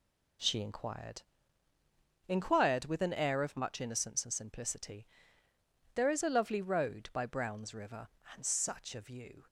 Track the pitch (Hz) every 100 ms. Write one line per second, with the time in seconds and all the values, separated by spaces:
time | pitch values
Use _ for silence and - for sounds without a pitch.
0 | _ _ _ _ - 113 104 - 117 -
1 | 110 - _ _ _ _ _ _ _ _
2 | _ _ - 185 180 330 180 127 143 160
3 | 185 120 147 135 143 - 127 - 120 113
4 | 113 - 120 - 110 - 117 - - 104
5 | - - - _ _ _ _ _ _ -
6 | 262 302 330 254 214 208 185 185 127 104
7 | - 131 120 135 117 107 107 113 104 113
8 | 117 _ - - - - - - - 120
9 | 104 123 117 - -